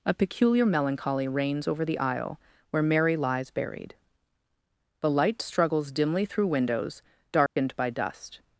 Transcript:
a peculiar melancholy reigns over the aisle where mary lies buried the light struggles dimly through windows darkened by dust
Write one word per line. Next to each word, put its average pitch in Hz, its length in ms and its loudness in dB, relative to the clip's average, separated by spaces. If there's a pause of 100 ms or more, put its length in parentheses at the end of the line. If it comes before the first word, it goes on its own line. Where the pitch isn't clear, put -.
a 185 120 0
peculiar 240 500 2
melancholy 139 600 0
reigns 143 400 -2
over 160 180 -2
the 156 140 -4
aisle 127 400 -4 (320)
where 156 100 2
mary 156 340 4
lies 131 360 -2
buried - 420 -6 (1080)
the 151 100 2
light 156 300 2
struggles 156 500 0
dimly 151 340 0
through 202 220 -2
windows 123 560 -2 (300)
darkened 139 440 2
by 127 140 -2
dust - 500 -8 (200)